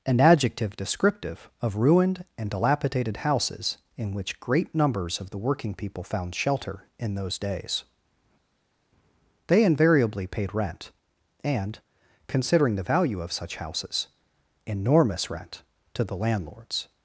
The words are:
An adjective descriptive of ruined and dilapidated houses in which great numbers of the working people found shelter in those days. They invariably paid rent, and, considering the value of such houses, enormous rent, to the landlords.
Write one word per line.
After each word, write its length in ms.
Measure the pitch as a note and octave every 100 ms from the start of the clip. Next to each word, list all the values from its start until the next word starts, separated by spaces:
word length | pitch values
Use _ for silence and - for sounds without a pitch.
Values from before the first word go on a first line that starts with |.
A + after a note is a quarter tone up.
An 160 | - B2
adjective 560 | D3 E3 A#2+ - G#2
descriptive 760 | - F#2+ - G3+ G3+ E2 E2 - _
of 140 | A#2
ruined 500 | G2+ B2+ F3 F#3 F3+ -
and 140 | - A2
dilapidated 680 | G2 A#2 C#3+ C3+ C3 A2+ A2
houses 600 | D3 C3 - - - - _
in 200 | - G#2
which 240 | G2+ F#2 -
great 340 | - C#3 F#3
numbers 480 | D#3+ D3 G#2+ F2 -
of 80 | F#2+
the 80 | G2+
working 380 | A2+ C#3 G#2+
people 280 | F#2+ G2+ -
found 300 | F2 G2 F2+
shelter 540 | - C#3+ C#3 - F#2+ _ -
in 160 | A2
those 240 | G2 F#2+ -
days. 460 | G2+ F#2 - - - _ _ _ _ _ _ _ _ _ _ _ _ _ _ _ -
They 180 | F#3+ G#3
invariably 600 | C#3 D#3+ D#3 A2+ G#2+ F#2
paid 260 | - F#2+
rent, 380 | G#2+ G2 - - _ _ _ _ _
and, 360 | C#3+ B2+ G2 A2 _ _ _ _ -
considering 500 | C3+ - E3+ C#3 F#2+
the 80 |
value 360 | F#2 D3+ E3 F#2+
of 140 | E2+
such 240 | - E2+ -
houses, 500 | D#2+ - - - - _ _ _ _ _ -
enormous 640 | G2+ G#2 D#3 B2+ E2+ -
rent, 320 | E2 - - _ _ _
to 120 | - G#2
the 100 | F#2
landlords. 720 | A2+ G#2+ D#2+ - - - - _